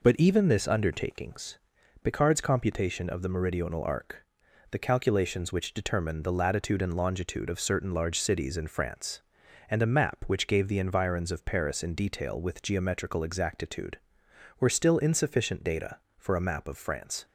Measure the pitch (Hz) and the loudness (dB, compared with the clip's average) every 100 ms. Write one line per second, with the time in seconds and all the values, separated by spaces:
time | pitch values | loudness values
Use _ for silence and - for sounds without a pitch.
0 | 120 120 170 208 190 104 - 110 101 - | 6 8 6 6 4 4 2 2 2 0
1 | - - - - - - _ _ _ - | -6 -6 -12 -10 -14 -16 _ _ _ -4
2 | - - 147 156 - 127 107 - 95 - | -4 2 4 4 2 2 2 0 -2 -2
3 | 87 90 92 92 90 87 85 82 - 65 | -4 -4 -2 0 0 0 -2 -2 -2 -4
4 | - - _ _ _ _ _ 104 - 127 | -6 -18 _ _ _ _ _ -6 0 2
5 | - 101 90 92 85 90 - - - 104 | 4 2 2 -2 -2 -4 -4 -6 -2 -2
6 | 80 80 85 90 90 101 - 101 92 85 | -2 -2 -2 0 2 0 0 0 0 0
7 | 90 92 87 - - 85 - 98 95 85 | -2 -2 -4 -6 -4 -4 -2 -2 0 -2
8 | 85 82 - 90 67 82 78 - 65 - | -2 -2 0 0 -2 -4 -6 -4 -6 -6
9 | - - _ _ - - - 110 113 139 | -10 -10 _ _ -20 -20 -4 0 2 4
10 | 113 - - 98 - 101 95 98 92 92 | 2 -2 -4 -2 2 2 2 0 0 0
11 | 92 87 85 85 - 95 73 - 85 85 | 0 0 -2 -4 -2 0 0 -2 -4 -2
12 | 101 - 65 53 87 - - 98 92 87 | -2 -2 -6 -4 -4 -6 -2 -2 0 -2
13 | - 85 80 87 82 - 82 - - - | -4 -4 -2 -2 -4 -4 -8 -8 -10 -12
14 | _ _ _ - - _ 127 - 165 165 | _ _ _ -20 -20 _ 2 4 4 4
15 | 151 160 - 123 - 92 - 80 - - | 4 2 2 0 0 -4 -2 -2 -6 -12
16 | _ _ - 90 92 73 - - - 67 | _ _ -2 0 0 -2 -8 -8 -6 -6
17 | 50 - - | -6 -10 -8